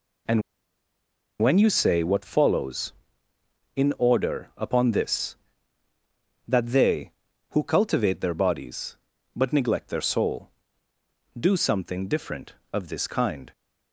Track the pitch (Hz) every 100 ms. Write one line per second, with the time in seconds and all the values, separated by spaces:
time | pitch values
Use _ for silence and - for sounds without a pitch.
0 | _ _ - 117 - _ _ _ _ _
1 | _ _ _ - 113 180 214 - 95 85
2 | 85 98 - - 139 85 67 - - -
3 | _ _ _ _ _ _ _ - 143 143
4 | 123 117 87 71 - - 110 123 123 101
5 | - - - - _ _ _ _ _ _
6 | _ _ _ _ - 123 120 131 110 80
7 | 69 _ _ _ _ 151 - 165 220 143
8 | 104 92 87 82 95 76 64 - - -
9 | _ _ _ - 131 147 120 92 _ 80
10 | - - 98 65 - _ _ _ _ _
11 | _ _ _ 120 165 202 - 101 90 92
12 | 95 151 - 69 - - _ 104 90 80
13 | - - 117 73 64 _ _ _ _